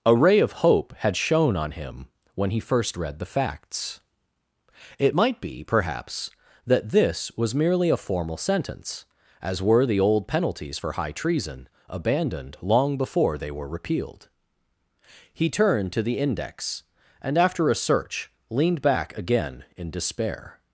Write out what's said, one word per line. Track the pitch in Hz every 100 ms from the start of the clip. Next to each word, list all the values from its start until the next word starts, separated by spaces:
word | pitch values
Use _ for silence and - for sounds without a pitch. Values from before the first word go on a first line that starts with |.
A | 113
ray | 117 165 208
of | 127 -
hope | 170 95 - -
had | 107
shone | 92 - 160 151
on | 90 78
him | 80 69 64 65 _ _
when | - 98
he | 110
first | - 123 110 90
read | 78 76
the |
facts. | 90 139 123 76 _ - - - _ _ _ _ _ _ _ - - -
It | 139
might | 151 226 240
be, | 80 64
perhaps, | - 117 87 62 - - - _ _ _ 117
that | 120 107
this | 185 120 78 -
was | - 113
merely | 131 160 180 175
a | 127
formal | - 90 82 80
sentence, | - 196 - - - - - _ _ _
as | 92 90
were | 95 117 131
the | 101
old | 98 107 104
penalties | 160 160 90 73
for | 71 80
high | 78 78
treason | - 165 165 80 65 65 _ _
abandoned | 90 92 147 156 76 69 -
long | 92 113 143 139
before | 127 175 120 76
they | 76
were | 73 71
repealed. | 82 - 156 76 - - _ _ _ _ _ _ _ _ - _
He | - 165
turned | - 208 120 95
to | -
the | 110 117
index; | 143 98 67 - - - _ _ _ _
and | 139 151
after | 175 - 151
a |
search | 113 - 127 - - - _ _
leaned | 117 165 170
back | 143 110 78 -
again | 87 120 76 65 - -
in | 85
despair. | 87 - - 110 71 - - _